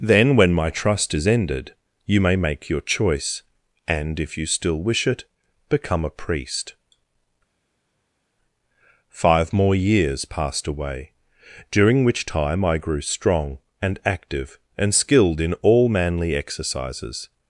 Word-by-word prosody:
Then, 115 Hz, +5 st, +6 dB
when 95 Hz, -6 st, +7 dB
my 80 Hz, -2 st, 0 dB
trust 105 Hz, -1 st, 0 dB
is 75 Hz, +5 st, -1 dB
ended, 90 Hz, -, 0 dB, 0.3 s
you 105 Hz, +1 st, +3 dB
may 90 Hz, -1 st, +3 dB
make 80 Hz, -6 st, -3 dB
your -, -, -2 dB
choice, -, -, -1 dB, 0.4 s
and, 80 Hz, -1 st, -3 dB
if 80 Hz, -, -6 dB
you 80 Hz, 0 st, -5 dB
still 80 Hz, -2 st, -1 dB
wish 115 Hz, +5 st, 0 dB
it, -, -, -2 dB, 0.4 s
become 85 Hz, -2 st, -1 dB
a 75 Hz, -, -3 dB
priest." -, -, -6 dB, 2.4 s
Five 80 Hz, -1 st, +2 dB
more 100 Hz, -1 st, +3 dB
years 95 Hz, -7 st, +1 dB
passed -, -, -5 dB
away, 70 Hz, -3 st, -8 dB, 0.6 s
during 110 Hz, +6 st, +5 dB
which 120 Hz, -1 st, +1 dB
time 80 Hz, +5 st, -2 dB
I 80 Hz, -2 st, +1 dB
grew 75 Hz, -2 st, -5 dB
strong 70 Hz, -3 st, -1 dB, 0.2 s
and 95 Hz, 0 st, -3 dB
active, 80 Hz, -8 st, -4 dB, 0.2 s
and 100 Hz, +1 st, +1 dB
skilled 90 Hz, -, +5 dB
in 80 Hz, +2 st, -1 dB
all 120 Hz, +6 st, +5 dB
manly 85 Hz, -4 st, 0 dB
exercises. 65 Hz, -2 st, -6 dB
85 Hz, 135 wpm, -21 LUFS, 75-100 Hz, 2.4 s, when